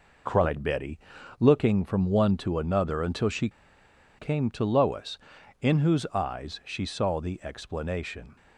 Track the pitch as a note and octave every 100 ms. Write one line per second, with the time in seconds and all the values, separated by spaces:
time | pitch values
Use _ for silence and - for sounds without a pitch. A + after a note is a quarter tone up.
0 | _ _ - G2+ E2 D2 C#2+ C2+ C2+ D#2
1 | - - - - B2 D3 A#2 G2+ F2+ G2+
2 | F2+ G#2 G#2+ F#2 - E2 D#2+ G2 E2+ D#2
3 | F2 E2 A2 - A#2 _ _ _ _ _
4 | _ _ - D3+ B2 - G#2 B2+ A#2 A1
5 | - - - - - _ B2+ D3+ D#3 D#3
6 | - G2+ D2 B1 C#2+ - - - F#2 -
7 | G2+ D#2+ E2+ F#2 D2+ C#2 - D#2+ D#2+ F2+
8 | D#2+ - A#1+ - _